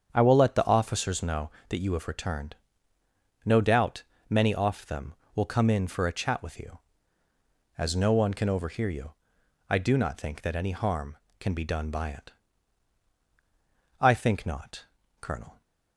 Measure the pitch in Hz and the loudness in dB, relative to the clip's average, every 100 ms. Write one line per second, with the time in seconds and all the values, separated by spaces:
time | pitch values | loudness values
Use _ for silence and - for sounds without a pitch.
0 | _ 120 120 135 127 - - 110 - - | _ 4 6 8 6 2 2 2 2 -4
1 | - 90 87 78 76 - _ 90 95 85 | -2 -4 -2 -4 -6 -14 _ -4 -2 -2
2 | - 80 95 76 71 - _ _ _ _ | -4 -8 -6 -6 -10 -16 _ _ _ _
3 | _ _ _ _ 107 113 107 113 98 - | _ _ _ _ 2 4 6 4 2 -4
4 | - _ _ 107 110 95 101 - - 73 | -20 _ _ 2 2 2 0 -2 -10 -10
5 | 67 - _ - 101 120 113 107 92 - | -10 -18 _ -4 -2 2 4 2 0 -2
6 | 87 - - 123 78 - - 80 _ _ | -2 -2 -4 -4 -8 -14 -16 -16 _ _
7 | _ _ _ _ _ _ _ - 82 90 | _ _ _ _ _ _ _ -6 -2 0
8 | 101 113 107 95 101 95 85 - 110 73 | 2 4 2 0 -2 0 -4 -4 -4 -6
9 | 71 _ _ _ _ _ _ 98 92 131 | -10 _ _ _ _ _ _ -2 2 2
10 | 87 - 80 76 85 85 95 90 107 82 | 0 -4 -10 -6 -6 -4 -4 -2 -2 -2
11 | 71 73 _ _ - 82 80 80 78 76 | -6 -16 _ _ -4 -4 -4 -4 -4 -6
12 | 80 69 - _ _ _ _ _ _ _ | -6 -10 -18 _ _ _ _ _ _ _
13 | _ _ _ _ _ _ _ _ _ _ | _ _ _ _ _ _ _ _ _ _
14 | 131 120 120 98 - 69 - - - _ | 4 4 0 0 -4 -8 -12 -20 -20 _
15 | _ _ - 69 - - _ _ _ | _ _ -10 -10 -10 -20 _ _ _